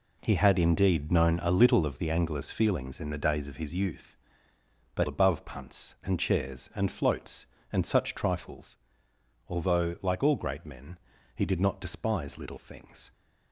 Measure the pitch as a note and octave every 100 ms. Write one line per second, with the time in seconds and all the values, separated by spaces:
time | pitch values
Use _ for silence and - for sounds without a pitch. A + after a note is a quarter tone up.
0 | _ _ - F#2 G2+ F2+ E2+ E2 G2 E2+
1 | D2 E2+ E2 E2+ F2 F2+ B2 A2 D2+ C2+
2 | D#2+ E2 D#2 D2 - - A2 E2 C2 C2+
3 | D2+ D2 D#2 D2+ C#2+ C#2 D2+ F2+ G2 C2
4 | - - _ _ _ _ _ _ _ -
5 | D2 C#2+ F#2+ E2 - D2 C2 - - -
6 | - F2+ - F2+ C2+ C2+ - - G2 -
7 | C3+ D#2+ - - - _ _ G2 F2+ C3+
8 | - - G2 F2 - - - - _ _
9 | _ _ _ _ - F2 F2 F2 E2+ F2
10 | F#2+ F#2 C#3+ C3 C#2+ C#2+ D2+ C2 C#2+ F2
11 | _ _ _ - F#2 F2 G2 - - -
12 | A2+ G2+ C#2+ - C#2+ C2+ - - - -
13 | - _ _ _ _